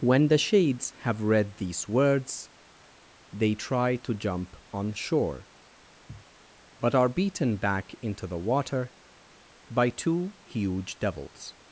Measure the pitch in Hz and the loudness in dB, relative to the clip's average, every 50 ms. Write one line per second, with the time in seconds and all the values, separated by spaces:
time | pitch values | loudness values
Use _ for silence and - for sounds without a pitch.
0 | - 123 127 135 151 147 156 143 - - 214 202 180 147 127 123 - - - - | 4 6 6 6 6 6 4 4 4 4 4 4 4 4 0 -2 -6 -10 -10 -4
1 | - 123 110 110 107 107 110 107 104 101 101 - 98 90 87 - - - 107 127 | -4 -2 -2 0 2 4 4 4 4 0 -4 -6 -6 -6 -4 -6 -6 0 2 2
2 | 139 139 139 139 131 - - - - - - - - - - - - - - - | 4 4 2 2 0 -6 -12 -12 -14 -18 -20 -20 -20 -20 -20 -20 -20 -20 -20 -20
3 | - - - - - - - 104 110 107 107 107 - - 135 123 123 123 127 120 | -20 -20 -20 -20 -20 -14 -2 0 0 0 0 -2 -4 -2 0 0 2 0 0 -2
4 | - - 113 104 - 101 90 90 90 - - - - - - 98 101 107 104 - | -2 -4 -4 -2 -2 -2 -2 -2 -4 -6 -10 -20 -16 -8 -6 -4 -4 -4 -4 -6
5 | - - 165 147 113 82 69 64 - - - - - - - - - - - - | -4 0 0 0 0 0 -4 -8 -12 -18 -20 -20 -20 -20 -20 -20 -20 -20 -20 -20
6 | - - - - - - - - - - - - - - - - 117 120 131 131 | -20 -20 -20 -20 -20 -20 -20 -20 -20 -20 -20 -20 -20 -20 -10 -2 -2 2 4 4
7 | 127 123 127 175 196 196 - - 156 123 107 95 - 101 98 95 - - - - | 2 2 2 0 -2 -2 -2 0 0 0 0 0 0 0 0 -2 -4 -8 -14 -8
8 | - 110 101 - - 87 87 85 87 104 127 143 135 - 139 131 123 117 - - | -6 -6 -6 -6 -6 -6 -6 -4 -2 0 0 0 -2 -2 -4 -4 -4 -6 -10 -20
9 | - - - - - - - - - - - - - - 117 123 120 123 - - | -20 -20 -20 -20 -20 -20 -20 -20 -20 -20 -20 -20 -18 -4 0 2 2 2 0 -2
10 | - 170 165 175 180 196 208 - - - - 113 101 95 92 95 95 - - - | -2 0 0 0 -2 -6 -8 -14 -20 -8 -4 -2 -2 0 -2 -2 -4 -8 -8 -4
11 | - 101 85 71 69 69 - - - - - - - - | -4 -4 -4 -6 -12 -12 -16 -18 -18 -18 -18 -20 -20 -20